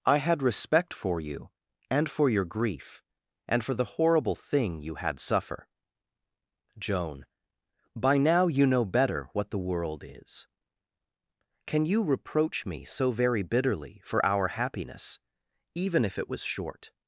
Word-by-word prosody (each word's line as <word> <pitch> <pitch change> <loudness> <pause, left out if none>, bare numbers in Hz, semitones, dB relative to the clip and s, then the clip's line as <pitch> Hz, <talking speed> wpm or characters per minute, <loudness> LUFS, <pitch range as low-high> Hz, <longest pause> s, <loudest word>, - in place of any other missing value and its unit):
I 145 - +6
had 165 +1 +1
respect 155 - +3
for 90 -4 -2
you 75 -2 -9 0.4
and 150 +4 +2
for 145 -3 +3
your 100 -5 +2
grief 100 - -4 0.4
and 120 0 +1
for 130 - -1
the 125 0 +1
horrible 165 -1 +3
thing 105 - -1
you 80 +2 -7
had - - -3
suffer. - - 0 1.1
Joan, 85 -8 -3 0.7
by 135 +4 +4
now 165 +6 +5
you 140 -4 +4
know 130 -3 +3
better 125 +7 +1
what 105 -1 -3
the 100 - -2
world 85 -4 -3
is. - - -7 1.2
Can 155 0 +1
you 210 +7 +2
reproach 155 0 0
me - - -8
so 130 -2 0
very 120 -3 +1
bitterly 120 - -1
for - - +1
our 100 -1 +2
happiness, - - -2 0.6
even 170 -7 +2
if 95 - -5
it - - -4
was - - -3
short?" - - -5
125 Hz, 150 wpm, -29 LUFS, 95-150 Hz, 1.2 s, I